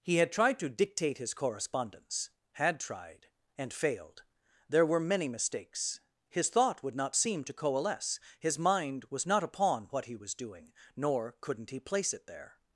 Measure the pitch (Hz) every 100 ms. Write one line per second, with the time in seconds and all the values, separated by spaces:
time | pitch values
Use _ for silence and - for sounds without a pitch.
0 | - 170 165 202 240 269 151 113 196 -
1 | 160 127 117 - 135 104 - 131 113 82
2 | _ - - _ _ - 165 156 - 101
3 | 85 80 _ _ _ - 127 - 156 107
4 | 78 - _ _ _ _ _ 156 160 165
5 | 165 196 147 117 - 113 92 - - -
6 | _ _ _ 180 - 226 254 - 135 123
7 | 135 - 233 180 135 - 151 131 185 -
8 | - - - - 156 143 170 196 143 135
9 | - 135 170 208 170 - 196 123 101 135
10 | 120 113 101 - 120 87 - - - -
11 | 147 131 113 - - 113 113 135 - 202
12 | 190 - - 80 69 - _